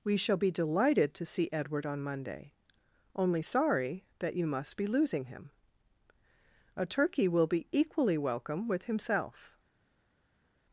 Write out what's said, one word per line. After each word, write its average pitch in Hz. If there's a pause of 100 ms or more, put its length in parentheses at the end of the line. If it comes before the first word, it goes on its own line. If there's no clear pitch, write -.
We 208
shall 196
be 185
delighted 175
to 170
see -
Edward 147
on 143
Monday, 135 (640)
only 180
sorry 185 (160)
that -
you 170
must 143
be 202
losing 214
him. - (1300)
A 190
turkey 277
will 170
be 165
equally 254
welcome 147
with 180
himself. 208 (1200)